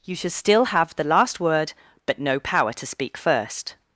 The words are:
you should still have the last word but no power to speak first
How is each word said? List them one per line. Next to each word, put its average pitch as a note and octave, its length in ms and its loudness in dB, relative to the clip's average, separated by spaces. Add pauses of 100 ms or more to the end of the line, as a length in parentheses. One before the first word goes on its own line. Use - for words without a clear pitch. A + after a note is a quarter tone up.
you F3+ 120 -8
should E3+ 160 -6
still A3 340 4
have E3+ 300 0
the D#3 80 -2
last E3+ 360 2
word D#3 340 0 (320)
but - 140 -2
no C#3 200 0
power C3 340 0
to - 120 -12
speak - 320 -8
first - 580 -2 (200)